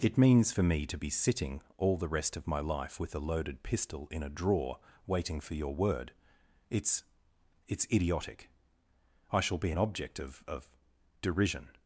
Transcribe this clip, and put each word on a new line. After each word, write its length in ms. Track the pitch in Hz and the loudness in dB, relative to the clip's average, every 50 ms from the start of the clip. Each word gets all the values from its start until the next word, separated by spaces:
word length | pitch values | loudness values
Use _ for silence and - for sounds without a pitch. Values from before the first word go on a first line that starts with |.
"It 160 | - 107 - | 2 4 6
means 340 | 127 131 131 123 120 110 - | 8 8 10 10 8 6 6
for 140 | - - 90 | 2 2 4
me 220 | 87 82 76 73 | 4 4 2 -2
to 100 | 73 - | -4 -6
be 140 | 73 78 73 | -6 -6 -6
sitting 520 | - - - 127 117 - - 69 67 71 - _ _ | -4 0 0 0 0 0 -4 -6 -6 -10 -12 _ _
all 220 | - 95 95 95 | 0 0 0 2
the 100 | 82 90 | 0 -2
rest 300 | 76 78 78 76 - - | -2 -2 -2 -2 -4 -6
of 100 | 80 - | -6 -4
my 140 | 80 78 73 | -2 -2 -2
life 400 | 73 78 76 71 67 71 - - | 0 -2 -2 -4 -4 -8 -6 -8
with 120 | 85 80 - | -8 -6 -6
a 60 | 78 | -6
loaded 440 | 73 78 82 82 76 73 71 - - | -4 -2 -2 -2 -4 -6 -8 -8 -6
pistol 440 | - 120 113 - - - 71 71 - | -4 -4 -4 -4 -6 -8 -12 -10 -8
in 140 | - 76 73 | -8 -8 -8
a 60 | 71 | -8
drawer 500 | 73 76 87 95 101 82 67 64 64 - _ - - _ _ | -8 -2 0 2 2 2 0 -4 -8 -10 _ -20 -20 _ _
waiting 360 | - 95 90 82 - 80 76 | -2 -2 -2 -2 -2 -6 -6
for 140 | - - - | -6 -6 -6
your 200 | 76 76 71 71 | -4 -4 -4 -2
word. 380 | 76 95 104 80 62 62 - - _ _ _ _ _ _ _ _ _ _ _ | 0 0 0 0 -2 -6 -12 -16 _ _ _ _ _ _ _ _ _ _ _
It's... 340 | 120 107 - - - - - _ _ _ _ _ _ _ _ _ _ _ _ | -4 -2 -2 -2 -4 -4 -6 _ _ _ _ _ _ _ _ _ _ _ _
it's 180 | - - - - - | -8 -6 -6 -2 0
idiotic. 560 | 123 104 87 85 85 76 - - 55 - - _ _ _ _ _ _ _ _ _ _ _ _ _ _ _ _ _ | 2 2 2 2 0 -2 -4 -8 -14 -18 -20 _ _ _ _ _ _ _ _ _ _ _ _ _ _ _ _ _
I 120 | - 98 | 0 0
shall 160 | 92 - 92 | 0 0 -2
be 140 | 85 - 87 | -2 -2 -2
an 100 | 82 85 | 0 0
object 400 | 104 107 92 - 73 - _ - | 0 0 -2 -6 -8 -8 _ -10
of... 260 | 71 67 65 - - | -10 -10 -12 -16 -10
of... 220 | - 78 67 - _ _ _ _ _ _ _ _ _ _ _ | -10 -10 -10 -10 _ _ _ _ _ _ _ _ _ _ _
derision." 460 | - 95 82 92 101 92 - 67 - - - _ _ | -2 0 2 2 2 2 0 -4 -10 -16 -20 _ _